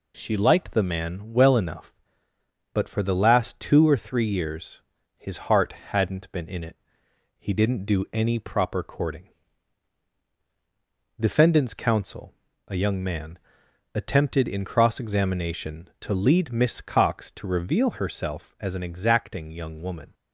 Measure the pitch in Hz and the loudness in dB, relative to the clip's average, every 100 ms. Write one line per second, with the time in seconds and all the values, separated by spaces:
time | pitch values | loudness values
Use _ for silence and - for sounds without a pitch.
0 | _ - - 104 110 180 - 113 92 82 | _ -18 -6 0 4 2 2 0 0 -2
1 | 82 92 107 113 135 127 87 - - _ | -2 -6 -4 4 6 4 0 -8 -16 _
2 | _ _ _ _ _ _ _ 110 - - | _ _ _ _ _ _ _ -4 -2 -4
3 | 95 92 107 120 120 - - 147 160 143 | -2 2 4 4 2 -10 4 4 6 2
4 | - 123 110 98 80 78 - - _ _ | 0 -2 0 0 -2 -6 -12 -20 _ _
5 | _ _ - 90 - 107 95 - - 101 | _ _ -10 -10 2 2 2 -6 -4 -2
6 | 95 95 - 90 82 95 80 - _ _ | -2 -4 -8 -8 -6 -8 -8 -14 _ _
7 | _ _ _ _ - 95 110 123 101 98 | _ _ _ _ -4 2 4 2 2 0
8 | 92 113 113 117 - 110 92 92 - - | 2 0 0 0 -2 -2 0 -2 -6 -4
9 | 82 80 - _ _ _ _ _ _ _ | -4 -4 -16 _ _ _ _ _ _ _
10 | _ _ _ _ _ _ _ _ _ _ | _ _ _ _ _ _ _ _ _ _
11 | _ - 110 - 165 156 127 - - 110 | _ -4 0 4 4 4 0 -4 0 0
12 | 98 - 90 _ _ _ _ 95 101 98 | -2 -12 -16 _ _ _ _ -2 0 -2
13 | 92 82 78 82 _ _ _ _ _ 107 | -4 -6 -8 -16 _ _ _ _ _ -8
14 | - 139 147 139 123 98 98 - 113 - | 0 0 2 0 0 -4 -2 2 2 2
15 | 113 101 95 92 85 85 - 80 90 _ | -2 0 0 0 -4 -6 -8 -10 -16 _
16 | - 95 107 175 160 117 123 - - 131 | -4 0 4 2 2 -2 -2 -2 -2 2
17 | 90 - - - 92 90 87 180 262 - | 2 0 -16 -12 -4 -2 0 0 0 -2
18 | 92 - 78 73 _ _ 98 90 87 87 | -6 -4 -6 -6 _ _ -6 -6 -8 -2
19 | 107 117 - 92 78 82 80 80 90 87 | 2 2 0 -12 -10 -10 -10 -8 -8 -8
20 | 71 _ _ | -12 _ _